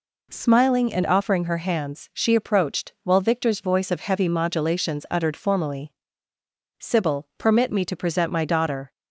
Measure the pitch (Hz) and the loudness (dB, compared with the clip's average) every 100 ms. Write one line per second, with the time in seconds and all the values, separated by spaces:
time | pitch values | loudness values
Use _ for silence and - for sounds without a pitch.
0 | _ _ _ - - 226 262 247 240 185 | _ _ _ -4 4 4 4 2 0 0
1 | 180 190 - 185 175 170 175 165 143 143 | 2 0 2 -2 0 -4 -2 -4 -4 -8
2 | - - - 226 - 202 151 - - _ | -14 -6 2 2 2 0 2 -4 -10 _
3 | - 190 196 240 240 214 190 185 185 165 | 0 2 2 0 0 -2 0 0 0 -6
4 | - 185 180 170 165 165 156 175 - 147 | -2 0 2 0 0 0 0 -2 -2 -6
5 | - 175 160 151 202 196 151 139 147 _ | -4 -2 -2 -2 -2 0 -2 -6 -10 _
6 | _ _ _ _ _ _ _ _ - 226 | _ _ _ _ _ _ _ _ -2 0
7 | 180 143 - _ 226 214 180 202 180 - | 0 -4 -8 _ 2 2 2 -2 -2 -4
8 | 175 160 165 170 156 165 160 139 139 _ | -2 0 0 -2 0 0 0 -4 -10 _
9 | _ | _